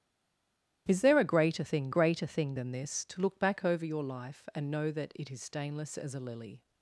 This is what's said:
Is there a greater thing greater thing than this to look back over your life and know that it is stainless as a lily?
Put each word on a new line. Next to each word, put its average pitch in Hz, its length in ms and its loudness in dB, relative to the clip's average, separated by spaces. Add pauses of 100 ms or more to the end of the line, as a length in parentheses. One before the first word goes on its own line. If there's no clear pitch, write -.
(880)
Is 190 140 4
there 202 180 8
a 214 60 6
greater 160 400 4
thing 135 280 -2
greater 165 380 4
thing 139 280 -2
than 127 180 -4
this 131 340 -6
to - 160 -6
look 190 160 -2
back 190 260 0
over 170 220 2
your 156 180 -2
life 131 500 -8
and 143 160 -2
know 151 200 0
that 151 260 -6
it 151 140 -8
is 131 120 -10
stainless 147 540 -6
as 135 180 -6
a 139 60 -6
lily? 117 420 -10 (200)